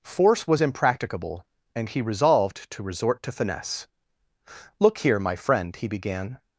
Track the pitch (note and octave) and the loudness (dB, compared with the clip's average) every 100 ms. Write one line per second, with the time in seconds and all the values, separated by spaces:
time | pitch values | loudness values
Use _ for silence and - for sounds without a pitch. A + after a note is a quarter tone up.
0 | - - F#3+ A3+ - D#3 D3+ C3 C3 B2 | -10 4 4 4 2 2 2 2 2 2
1 | A2+ F#2+ E2+ F2 _ _ _ A#2 A2+ C#3 | -6 -8 -8 -10 _ _ _ -8 -4 -4
2 | A2+ G2+ D3+ C#3 G2 - - - F#2+ F2+ | -4 2 4 4 2 -4 -16 -12 -10 -2
3 | A#2 - - - G#2+ D#2 - - - _ | -2 -2 -6 -6 -4 -4 -8 -12 -12 _
4 | _ _ _ _ _ - - _ G#3 A3 | _ _ _ _ _ -20 -20 _ 2 4
5 | D3 G#2 F#2+ F2+ - C3 F2 - A2 G#2 | 0 0 -2 -4 0 0 -2 -8 -8 -6
6 | G2+ F#2 G2+ B2+ _ | -6 -6 -8 -12 _